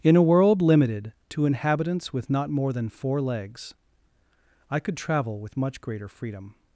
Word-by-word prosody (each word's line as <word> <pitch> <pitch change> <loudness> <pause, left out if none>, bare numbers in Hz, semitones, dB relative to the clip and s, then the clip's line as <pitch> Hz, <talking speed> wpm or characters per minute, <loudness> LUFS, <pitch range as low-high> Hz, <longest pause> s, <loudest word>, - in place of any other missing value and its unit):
In 160 +1 +7
a 175 - +8
world 180 +4 +6
limited 120 -10 +3 0.2
to 150 - -1
inhabitants 150 +5 -1
with 130 -6 -6
not 140 +1 -1
more 135 -2 -1
than 120 -3 -5
four 135 +6 -4
legs 120 -4 -7 1.0
I 145 - 0
could 150 - -6
travel 135 -9 -3
with 105 0 -14
much 135 0 -4
greater 105 -4 -9
freedom. 100 -2 -13
135 Hz, 170 wpm, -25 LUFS, 110-155 Hz, 1.0 s, a